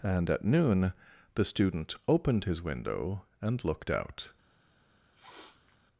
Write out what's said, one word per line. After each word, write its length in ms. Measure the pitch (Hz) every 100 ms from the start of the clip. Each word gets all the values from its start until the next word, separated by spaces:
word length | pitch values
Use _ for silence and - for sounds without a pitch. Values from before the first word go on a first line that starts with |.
And 260 | 101 92 85
at 140 | 78
noon 500 | 101 156 156 92 92 - - - _
the 100 | -
Student 500 | 101 - 98 82 80 - -
opened 360 | 165 160 113
his 160 | 95 82
window 640 | 85 64 53 50 76 98 - _
and 220 | 107 123
looked 280 | 80 78 -
out. 400 | - - - - _ _ _ _ _ _ _ _ _ - - - _ _ _ _